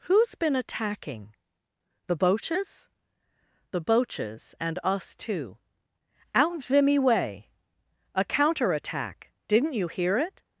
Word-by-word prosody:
"Who's 435 +6 +5
been 315 -4 0
attacking? 180 - -5 0.7
The 175 - +1
Boches?" 225 - 0 0.8
"The 180 - -3
Boches 195 - -1
and 165 +1 -3
us 190 +1 -1
too - - -6 0.7
out 335 -4 +3
Vimy 280 +2 +5
way 215 - +1 0.6
a 190 - +2
counterattack 295 - 0 0.2
didn't 250 +9 +3
you 195 -7 -1
hear 180 +4 0
it?" 325 +9 -2
225 Hz, 110 wpm, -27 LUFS, 180-285 Hz, 0.8 s, Who's